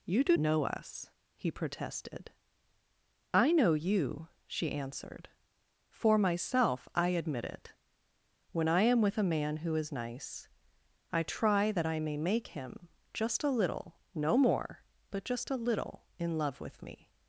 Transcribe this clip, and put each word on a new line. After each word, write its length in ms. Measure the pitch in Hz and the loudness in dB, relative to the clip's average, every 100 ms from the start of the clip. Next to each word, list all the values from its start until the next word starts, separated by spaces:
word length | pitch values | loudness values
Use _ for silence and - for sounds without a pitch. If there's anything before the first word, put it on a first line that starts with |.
"You 180 | - 202 | 0 2
do 140 | 277 339 | 4 4
know 280 | 151 156 135 | 4 2 0
us," 440 | - - - - _ _ _ | -4 -10 -16 -18 _ _ _
he 160 | 170 | -6
protested. 800 | - 147 - 131 - - - - _ _ _ _ _ _ _ _ _ _ | -4 -6 -4 -8 -8 -10 -12 -14 _ _ _ _ _ _ _ _ _ _
"I 180 | 185 254 | 2 4
know 220 | 339 202 | 6 6
you," 540 | 156 170 208 147 - 165 _ _ | 4 2 2 0 -4 -10 _ _
she 260 | - 160 | -4 -2
answered. 580 | 143 139 - - - - _ _ _ _ _ _ | -2 -4 -8 -12 -14 -16 _ _ _ _ _ _
"For 280 | - 220 214 | 0 4 4
myself, 720 | 196 175 - 254 202 127 - | 4 0 0 2 2 0 -2
I 160 | - 180 | 0 2
admit 360 | 175 160 127 - | 0 0 -4 -4
it. 280 | - - - _ _ _ _ _ _ _ | -10 -16 -20 _ _ _ _ _ _ _
When 160 | 165 160 | -2 2
I 140 | 170 | 4
am 200 | 226 247 | 4 4
with 160 | 208 220 | 2 2
a 60 | |
man 340 | 196 156 151 151 | 0 0 0 -2
who 180 | 165 156 | -2 -2
is 160 | 151 | -2
nice, 560 | 135 120 120 - - - _ _ _ _ _ _ | -6 -6 -8 -12 -14 -16 _ _ _ _ _ _
I 120 | 165 | -4
try 480 | 160 - 220 202 214 | -2 0 2 2 2
that 140 | 185 160 | 0 0
I 140 | 160 | -2
may 180 | 156 147 | -2 -2
make 300 | 160 226 - | 0 -2 -2
him, 420 | 151 127 - - _ _ | -10 -10 -12 -16 _ _
just 300 | - 226 - | -4 -4 -2
a 60 | 294 | 0
little, 500 | 254 185 - - _ _ | 2 0 0 -10 _ _
no 240 | 160 147 240 | -2 2 4
more, 460 | 254 127 - - _ _ _ | 4 2 -2 -12 _ _ _
but 140 | 196 - | -8 -4
just 240 | 247 - | -6 -4
a 60 | 262 | -2
little 500 | 233 196 - - _ - | 0 0 -2 -10 _ -4
in 200 | 170 160 | -2 0
love 220 | 147 135 | -2 -4
with 220 | 143 - | -12 -10
me. 300 | - - _ _ | -14 -14 _ _